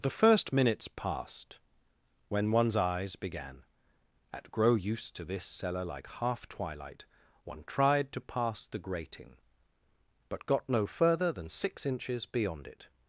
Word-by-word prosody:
The 135 - +1
first 220 +6 +7
minutes 130 -5 +3
passed; - - -7 0.7
when 105 +1 +1
one's 115 0 +4
eyes 90 -2 0
began 70 -1 -8 0.7
at - - -11
grow 115 +2 +5
used 110 +2 -3
to 85 - -8
this 95 +1 -5
cellar 90 0 -3
like 85 - -8
half 120 0 -3
twilight, - - -9 0.4
one 75 0 -12
tried 140 0 +3
to 125 - -5
pass 120 -4 -3
the 105 - -7
grating, 90 -4 -8 0.9
but - - -7
got - - +1
no 115 -5 +3
further 170 - +3
than 80 - -10
six - - -1
inches 125 -3 -2
beyond 100 - -2
it. - - -17
110 Hz, 145 wpm, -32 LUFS, 90-130 Hz, 0.9 s, first